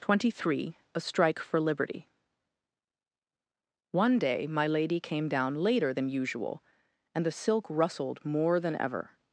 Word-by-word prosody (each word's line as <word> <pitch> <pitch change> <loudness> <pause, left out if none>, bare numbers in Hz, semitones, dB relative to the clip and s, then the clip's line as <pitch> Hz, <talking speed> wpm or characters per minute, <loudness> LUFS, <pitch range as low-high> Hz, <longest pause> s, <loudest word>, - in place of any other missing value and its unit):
Twenty 205 +3 +2
three 165 +1 -1 0.2
A - - 0
Strike 165 -1 +3
for 165 - 0
Liberty 155 -2 -2 1.8
One 225 +8 +5
day 135 - 0
my 150 0 +1
lady 155 +2 +1
came 155 -2 -3
down 130 -2 +1
later 200 - +2
than 135 0 -1
usual, 130 -1 -4 0.5
and 165 +1 -1
the 165 - 0
silk 220 +5 0
rustled 155 -3 -1
more 160 +4 +2
than 170 -2 -2
ever. 135 -2 -5
160 Hz, 140 wpm, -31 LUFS, 150-175 Hz, 1.8 s, One